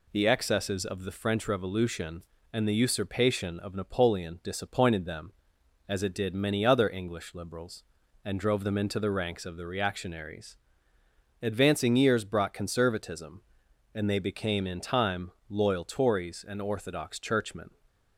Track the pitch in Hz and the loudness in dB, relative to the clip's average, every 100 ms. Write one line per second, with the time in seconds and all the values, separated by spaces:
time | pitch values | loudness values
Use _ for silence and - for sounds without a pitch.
0 | _ 104 104 127 - 104 - 95 - 95 | _ 2 4 4 2 0 0 -4 -4 -6
1 | 95 - 113 110 - 98 92 104 117 - | -8 -4 -2 0 0 -2 0 0 0 0
2 | 80 85 - _ _ 113 107 107 123 - | -6 -8 -16 _ _ -2 0 2 2 0
3 | 95 - 123 - 90 85 98 95 92 - | -2 2 2 2 -6 -8 -8 -8 -6 4
4 | 123 98 82 85 101 - 95 - 127 104 | 4 4 -4 -8 -8 -8 -6 4 4 4
5 | 87 80 82 _ _ _ _ _ - 98 | -2 -10 -12 _ _ _ _ _ -6 -2
6 | 101 90 98 90 101 101 113 131 101 90 | -2 -2 -2 -2 -2 2 4 6 4 0
7 | 90 85 - 87 85 82 85 - _ _ | -8 -10 -12 -12 -12 -12 -12 -16 _ _
8 | _ _ 104 98 107 104 101 101 104 - | _ _ -4 0 2 2 2 0 0 0
9 | 104 98 87 - 92 85 85 92 101 - | 0 0 -4 -8 -12 -10 -8 -2 -2 -2
10 | 98 82 78 - - - _ _ _ _ | -10 -10 -12 -14 -18 -20 _ _ _ _
11 | _ _ _ _ 120 110 143 147 123 123 | _ _ _ _ -4 4 4 6 4 6
12 | 139 120 101 107 98 - 101 - 123 107 | 6 6 4 0 0 -2 -4 2 2 2
13 | - 82 76 87 _ _ _ _ _ 110 | -6 -10 -12 -16 _ _ _ _ _ -2
14 | 104 101 98 - 110 101 92 90 - 127 | 0 2 -2 -2 0 0 -2 -6 0 2
15 | 107 90 90 _ _ 101 104 92 82 - | 2 0 -8 _ _ 2 2 2 -4 0
16 | 131 101 85 - - 101 101 101 - 87 | 2 2 -2 -12 -10 -6 -4 -4 -4 -8
17 | 80 - - 110 - 82 82 _ _ _ | -8 -10 0 0 0 -12 -16 _ _ _
18 | _ | _